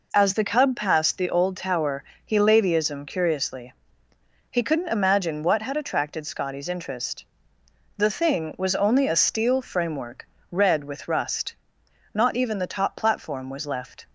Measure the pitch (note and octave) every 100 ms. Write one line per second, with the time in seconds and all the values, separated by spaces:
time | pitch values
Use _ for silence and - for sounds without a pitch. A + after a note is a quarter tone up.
0 | _ G#3 G3 G3 G#3 A3 C4+ B3 G#3 D#3+
1 | D#3+ - F3+ F3 F#3 F#3 F#3+ F3 D3+ C#3
2 | - - _ G#3+ G#3 A3 G3 E3 D3+ C#3+
3 | C#3+ F#3 F3 D3 - C3 B2 _ _ _
4 | _ _ _ _ _ B3 A3+ D#4+ F4+ G#3+
5 | F#3+ G3+ F3 D3+ D#3 G#3 A3+ C#4+ C#4+ E3+
6 | D3+ D#3+ D3+ - C#3 C#3 C#3+ F3+ - B2
7 | - - - _ _ _ _ _ _ -
8 | G#3 - E4 F#3 D#3+ - F#3 F#3 G3+ C4
9 | B3+ E3+ - A3 A#3 C4 - F#3 E3+ D3
10 | A#2+ - - _ _ F3 G3 D#3 C#3+ C#3
11 | - D#3+ B2 - - - _ _ _ _
12 | _ G3+ A#3+ - B3 G3+ F3+ - F#3+ -
13 | A3 - - C3+ C3 C3+ D3 B2+ B2 -
14 | -